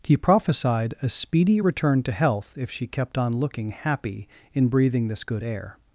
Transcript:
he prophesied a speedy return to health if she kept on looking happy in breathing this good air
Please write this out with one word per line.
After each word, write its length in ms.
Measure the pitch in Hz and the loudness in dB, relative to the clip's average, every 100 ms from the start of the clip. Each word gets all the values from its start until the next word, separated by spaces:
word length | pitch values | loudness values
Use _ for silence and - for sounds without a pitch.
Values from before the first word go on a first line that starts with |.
he 140 | - 143 | 4 2
prophesied 760 | - 208 - 147 131 113 113 - | 6 4 4 -2 0 0 -2 -4
a 80 | 123 | -4
speedy 520 | - - 165 180 214 | -4 -2 2 4 4
return 440 | 190 - 151 135 | 2 2 2 2
to 80 | 127 | 0
health 400 | 104 156 104 - | 0 0 0 -6
if 160 | 143 123 | -10 -10
she 160 | - 123 | -8 -6
kept 300 | - 127 135 | -4 -4 -2
on 220 | 120 120 | -2 -2
looking 320 | 143 - 107 | -4 -4 -8
happy 560 | - 156 143 107 101 101 - _ | -6 -4 -4 -6 -10 -14 -20 _
in 140 | 139 127 | 0 2
breathing 380 | 131 131 123 113 | 4 4 2 -2
this 160 | 110 | -4
good 220 | - 110 | -6 -6
air 360 | 117 107 92 - _ | -4 -8 -10 -16 _